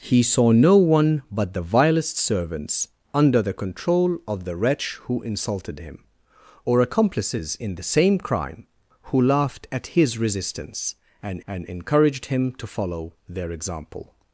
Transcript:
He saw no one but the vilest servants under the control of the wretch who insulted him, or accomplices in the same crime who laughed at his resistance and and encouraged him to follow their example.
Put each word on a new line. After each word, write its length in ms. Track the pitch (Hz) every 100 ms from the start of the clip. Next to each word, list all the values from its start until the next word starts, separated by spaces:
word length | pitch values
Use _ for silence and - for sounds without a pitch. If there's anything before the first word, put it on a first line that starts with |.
He 200 | - 123
saw 280 | 117 - 117
no 260 | 113 156 202
one 440 | 175 156 156 156 -
but 220 | 101 98
the 80 | 95
vilest 560 | 85 113 156 160 156 -
servants 720 | - 98 82 80 73 - - _ _
under 300 | 143 147 120
the 100 | 101
control 640 | - 98 - - 175 180 175 -
of 180 | 101
the 100 | 90
wretch 440 | 87 117 147 - -
who 180 | - 123
insulted 580 | 113 104 - 101 - 78
him, 200 | 82 - _ _ _ _ - _
or 160 | - 123
accomplices 760 | 123 - 214 - - 92 80 -
in 200 | 113 87
the 60 |
same 360 | - 147 185 196
crime 480 | - 107 67 - - _ _ _
who 160 | - 131
laughed 480 | 127 143 139 - -
at 180 | 131 -
his 300 | 175 143 110
resistance 800 | 113 101 - - - - - - _ _
and 200 | 104 90 -
and 200 | 92 85
encouraged 600 | 90 - 147 151 135 -
him 260 | 131 131
to 140 | 127 113
follow 460 | - 95 85 82 _ -
their 220 | 90 85
example. 640 | 82 90 80 78 - - _ _